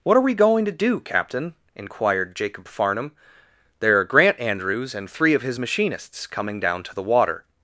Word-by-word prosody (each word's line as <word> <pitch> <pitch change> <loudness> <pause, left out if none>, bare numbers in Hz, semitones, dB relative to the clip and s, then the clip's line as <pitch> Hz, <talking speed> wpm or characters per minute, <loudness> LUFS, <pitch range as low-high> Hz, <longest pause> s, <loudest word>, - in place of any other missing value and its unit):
"What - - +5
are - - +7
we 265 -1 +2
going 220 0 +4
to 205 - -2
do, 210 +3 0
Captain?" 155 +7 -3 0.2
inquired 100 -3 -2
Jacob - - -7
Farnum. 115 +9 -2 0.7
"There - - +5
are - - +1
Grant 200 +1 +6
Andrews 110 +2 -3
and 100 -1 -8
three 160 - +3
of 140 - -1
his 130 -1 -5
machinists 175 - -3
coming 105 0 -7
down 90 -1 -2
to - - -13
the 95 - -7
water." 120 +4 +2
120 Hz, 190 wpm, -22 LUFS, -, 0.7 s, are